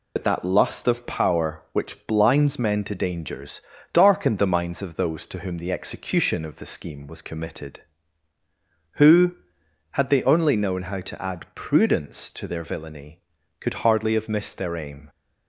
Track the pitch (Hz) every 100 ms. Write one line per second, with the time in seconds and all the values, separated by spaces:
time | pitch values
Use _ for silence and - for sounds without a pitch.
0 | _ - 107 95 92 95 123 - - 117
1 | - - 101 87 80 80 _ 104 - -
2 | - 107 107 143 147 - 113 104 101 95
3 | 92 87 78 67 69 - _ - - -
4 | 202 190 - 98 98 87 87 87 92 82
5 | 87 80 - 90 95 87 87 90 - -
6 | - 175 - 90 80 73 78 - 90 71
7 | 71 82 - 80 80 - 71 - _ _
8 | _ _ _ _ _ _ _ _ _ -
9 | 147 175 175 - _ _ _ _ _ -
10 | 131 135 127 165 160 110 101 92 90 98
11 | - - 95 87 - - - 151 214 104
12 | 73 - - - 95 85 80 87 78 76
13 | 73 80 _ _ _ _ - - 117 110
14 | 110 110 107 107 - - 92 85 73 71
15 | 71 _ _ _